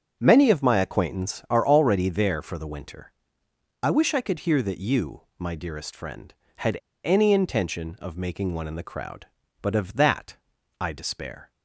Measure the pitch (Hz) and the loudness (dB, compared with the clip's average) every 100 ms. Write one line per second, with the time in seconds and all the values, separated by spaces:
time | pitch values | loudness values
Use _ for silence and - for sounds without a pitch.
0 | _ _ 120 254 269 165 131 107 95 - | _ _ 6 8 6 4 4 4 2 0
1 | 82 92 92 - - 117 120 147 139 98 | 0 -2 -6 -8 -2 0 4 4 4 2
2 | 92 87 101 80 - 82 78 73 73 - | 0 0 0 0 -6 -8 -8 -10 -12 -18
3 | - _ _ _ _ _ _ _ 131 220 | -20 _ _ _ _ _ _ _ 0 2
4 | 311 285 - 185 - 147 101 92 101 131 | 0 -2 -4 -4 0 0 0 -4 0 0
5 | 76 53 _ _ 87 82 85 76 - - | 0 -10 _ _ -6 -6 -6 -8 -12 -12
6 | 82 55 - _ _ - - - _ _ | -12 -10 -16 _ _ -4 -4 -4 _ _
7 | - 196 214 196 190 120 87 - 82 82 | 0 4 4 4 2 0 -2 -4 -8 -8
8 | 90 85 90 87 98 82 78 80 - - | -10 -6 -6 -2 -4 -2 -4 -8 -8 -10
9 | - - - _ _ _ 104 104 95 - | -10 -14 -20 _ _ _ -2 -2 -2 0
10 | 147 - - - _ _ _ _ 87 76 | 2 0 -8 -20 _ _ _ _ -8 -6
11 | 80 - 69 50 - _ | -10 -10 -10 -12 -20 _